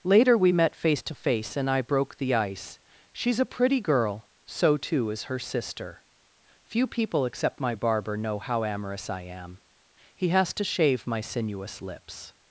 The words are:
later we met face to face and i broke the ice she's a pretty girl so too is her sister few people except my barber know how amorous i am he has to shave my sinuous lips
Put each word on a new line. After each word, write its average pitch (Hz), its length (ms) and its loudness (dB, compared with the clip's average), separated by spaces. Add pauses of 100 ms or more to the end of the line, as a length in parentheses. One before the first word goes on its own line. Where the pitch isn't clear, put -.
later 226 340 8
we 185 140 6
met 170 240 4
face 156 280 0
to - 120 -8
face 113 400 -2
and 135 140 0
i 135 120 2
broke 139 360 0
the 127 160 0
ice 101 460 -2 (340)
she's 240 260 -2
a 254 60 2
pretty 262 360 2
girl 113 460 0 (180)
so 156 300 2
too 139 360 -2
is 110 120 -6
her 131 160 -4
sister - 640 -8 (600)
few 247 240 -2
people 214 380 0
except - 340 -4
my 123 160 -2
barber 110 420 0
know 107 220 -2
how 117 240 -2
amorous 104 460 -6
i 92 120 -4
am 90 400 -12 (540)
he 185 140 -2
has 185 240 2
to - 100 -4
shave 143 440 0
my 113 140 -2
sinuous 104 600 -6
lips - 520 -14 (160)